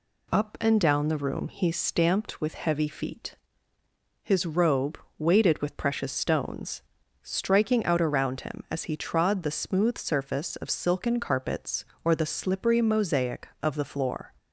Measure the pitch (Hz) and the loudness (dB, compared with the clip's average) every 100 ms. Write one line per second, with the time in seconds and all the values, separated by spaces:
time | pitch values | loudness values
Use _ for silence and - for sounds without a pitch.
0 | _ _ _ 190 214 - 220 220 170 147 | _ _ _ -2 -2 -2 2 4 4 4
1 | 147 156 143 - 143 - 175 - - - | 2 0 -2 -4 -6 -2 -2 0 -2 2
2 | 165 196 - - 156 - - 147 151 - | 2 2 -2 -6 -6 -2 -2 0 -2 -4
3 | 156 - - - _ _ _ _ _ _ | -8 -8 -16 -16 _ _ _ _ _ _
4 | _ _ - 190 170 156 170 135 139 - | _ _ 0 0 0 2 2 2 0 -6
5 | - _ 160 202 202 151 147 - 147 - | -20 _ 4 4 4 2 -2 -2 -4 -2
6 | 131 - - 156 - - - - _ _ | -6 -4 0 0 0 -6 -8 -12 _ _
7 | _ _ - - - 196 214 247 - 170 | _ _ -8 -8 2 2 4 2 2 2
8 | 165 139 135 131 - - - 165 - 156 | 2 0 0 -4 -8 -10 -8 -8 -4 -6
9 | - 165 180 202 160 - - 185 226 - | -2 0 2 0 -2 -4 -2 2 2 0
10 | - 143 - 135 - - - - 180 180 | -2 -2 0 -4 -4 -8 -6 -2 0 0
11 | 240 240 - 131 135 135 - - - _ | 0 -2 0 0 0 -6 -4 -8 -8 _
12 | 165 160 156 - - 190 233 233 226 214 | 0 2 0 -2 -2 0 2 2 4 2
13 | 185 147 123 123 - _ 156 147 139 143 | 2 0 0 -4 -12 _ -2 -2 -4 -2
14 | 131 - - _ _ | -2 -2 -10 _ _